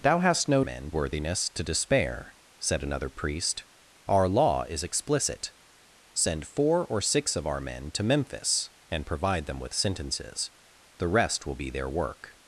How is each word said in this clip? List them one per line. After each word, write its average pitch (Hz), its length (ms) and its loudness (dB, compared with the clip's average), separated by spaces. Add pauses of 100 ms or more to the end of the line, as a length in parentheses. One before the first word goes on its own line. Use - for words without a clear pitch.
"Thou 156 160 6
hast 175 300 4
no 135 140 6
men, 71 320 -2
worthiness, 76 580 0
to - 120 -6
despair," 82 720 0 (220)
said 73 240 -2
another 69 280 -2
priest. - 540 -4 (440)
"Our 98 200 6
law 92 360 4
is 78 200 -4
explicit. - 680 -2 (640)
Send 78 340 0
four 160 380 2
or 104 160 0
six - 340 0
of 78 100 -2
our 71 140 0
men 65 320 -8
to - 120 -2
Memphis, - 680 0 (200)
and 78 160 -2
provide 85 400 0
them 69 140 -6
with 64 140 -8
sentences. - 760 -4 (480)
The 87 100 0
rest 101 380 2
will 71 100 -4
be 69 140 -6
their 65 200 -4
work." - 580 -4